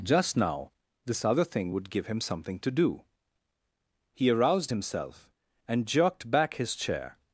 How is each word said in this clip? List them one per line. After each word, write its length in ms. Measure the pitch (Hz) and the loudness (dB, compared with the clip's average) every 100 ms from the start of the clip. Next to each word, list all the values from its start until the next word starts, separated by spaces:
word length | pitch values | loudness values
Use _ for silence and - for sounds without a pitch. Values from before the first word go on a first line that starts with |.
Just 320 | 92 160 185 | 4 2 4
now 360 | - 90 71 69 _ _ _ | 2 2 0 -8 _ _ _
this 180 | - 120 | -6 0
other 200 | 110 131 | 2 2
thing 320 | 170 110 90 | 2 -2 -2
would 180 | 95 95 | -4 -2
give 160 | 101 90 | -4 -2
him 140 | 110 | -6
something 380 | - 85 78 92 | -4 -6 -6 -6
to 100 | 135 | -4
do. 320 | 127 160 73 _ _ _ _ _ _ _ _ _ _ _ | 0 0 -2 _ _ _ _ _ _ _ _ _ _ _
He 180 | - 127 | 0 2
aroused 420 | 117 127 190 160 | 4 4 2 -2
himself 640 | 110 - 90 69 - _ _ _ _ - | -4 -4 -6 -6 -12 _ _ _ _ -4
and 200 | 120 110 | -2 2
jerked 440 | 143 180 - 117 | 4 4 2 0
back 240 | 139 156 | 0 0
his 200 | - 120 | -2 -6
chair. 420 | - - 76 64 - _ | -4 -4 -4 -6 -16 _